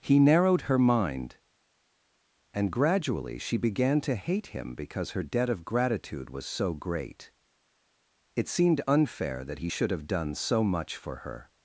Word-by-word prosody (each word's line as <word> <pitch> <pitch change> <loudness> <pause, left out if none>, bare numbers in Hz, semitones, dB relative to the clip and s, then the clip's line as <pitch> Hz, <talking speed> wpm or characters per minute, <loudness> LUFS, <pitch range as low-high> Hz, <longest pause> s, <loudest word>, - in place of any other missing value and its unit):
He 140 0 +5
narrowed 175 +6 +7
her 135 -2 +2
mind. 95 - +2 1.2
And 100 -1 0
gradually 140 - 0
she 90 - -3
began 125 +6 +2
to 140 -3 -1
hate 185 - -3
him 60 0 -9
because - - -6
her - - -3
debt 125 +1 0
of 95 -9 -2
gratitude 110 - -2
was 70 +1 -9
so 95 -4 -2
great. 85 +2 -7 1.0
It - - -1
seemed 175 -4 +3
unfair 135 - +1
that 75 +1 -8
he 85 - -5
should 85 - -1
have 80 -6 -4
done 80 -4 -2
so 110 +7 +1
much 90 -6 -1
for - - -9
her. - - -12
110 Hz, 160 wpm, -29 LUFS, -, 1.2 s, narrowed